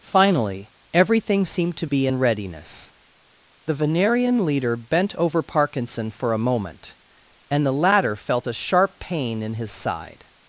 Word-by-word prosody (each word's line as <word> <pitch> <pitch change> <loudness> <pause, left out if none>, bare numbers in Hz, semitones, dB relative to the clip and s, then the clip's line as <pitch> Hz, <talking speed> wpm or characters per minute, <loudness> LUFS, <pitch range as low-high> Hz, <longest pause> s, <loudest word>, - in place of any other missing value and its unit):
Finally, 115 - +2 0.2
everything 200 +1 +4
seemed 175 -1 -3
to - - -3
be 140 -4 0
in 130 -1 0
readiness. 105 -11 -3 0.7
The 160 - -1
Venerian 205 - +2
leader 135 -6 0
bent 165 - -1
over 165 -1 +1
Parkinson 125 -7 -2
for 115 +1 -2
a 110 +1 -2
moment: 110 -10 -4 0.5
and 145 +1 +1
the 135 - +1
latter 185 - +3
felt 120 +4 -3
a 120 - -4
sharp 190 - +1
pain 125 -11 -4
in 110 +1 -5
his 110 -1 -7
side. - - -7
145 Hz, 150 wpm, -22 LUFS, 115-180 Hz, 0.7 s, everything